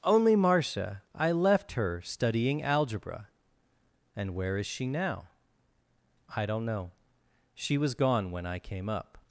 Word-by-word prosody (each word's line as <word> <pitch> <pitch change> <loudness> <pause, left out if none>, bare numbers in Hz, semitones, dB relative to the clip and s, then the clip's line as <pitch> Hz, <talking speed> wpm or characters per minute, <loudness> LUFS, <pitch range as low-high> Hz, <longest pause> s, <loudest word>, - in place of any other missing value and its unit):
"Only 220 +2 +7
Marcia. 180 - +2
I 160 +2 +2
left 195 +4 +3
her 90 -8 -2
studying 120 - 0
algebra." 135 -8 -1 0.9
"And 100 -2 -5
where 95 +1 -2
is 100 - -3
she 130 +6 -4
now?" 155 - -3 1.1
"I 105 -1 -1
don't 110 +1 -2
know. 105 -6 -4 0.6
She 145 - -1
was 145 -2 +1
gone 120 -8 +2
when 90 0 -6
I 90 0 -4
came 95 +2 -8
up." 110 -3 -6
115 Hz, 140 wpm, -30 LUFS, 100-150 Hz, 1.1 s, Only